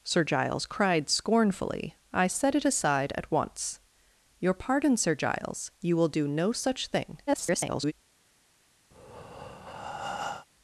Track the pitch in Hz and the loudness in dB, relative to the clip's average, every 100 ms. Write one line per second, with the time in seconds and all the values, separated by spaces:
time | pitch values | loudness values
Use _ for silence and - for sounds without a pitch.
0 | - 180 151 139 127 127 - - 196 170 | 2 2 4 2 0 -2 -4 0 2 2
1 | 139 - - 226 214 180 - - - - | 0 -2 2 4 4 2 -4 -4 -8 -12
2 | _ - 185 - 277 294 285 - 151 139 | _ 0 0 2 2 2 2 2 2 2
3 | 139 - - 151 - - - - _ _ | 0 -4 0 0 0 -6 -10 -10 _ _
4 | _ _ _ _ 180 185 - 269 302 233 | _ _ _ _ -2 0 0 2 4 4
5 | 175 156 123 - - - - _ 175 165 | 2 2 0 -2 -6 -8 -10 _ 0 4
6 | 165 156 143 147 185 240 262 262 - 175 | 4 2 0 2 0 0 -2 -2 -2 -2
7 | - - - - - 175 151 127 143 - | -4 -8 0 0 0 0 0 -2 -2 -6
8 | _ _ _ _ _ _ _ _ _ - | _ _ _ _ _ _ _ _ _ -20
9 | - - - - - - - - - - | -20 -18 -18 -16 -16 -16 -18 -14 -12 -8
10 | - - - - - _ | -6 -6 -6 -8 -14 _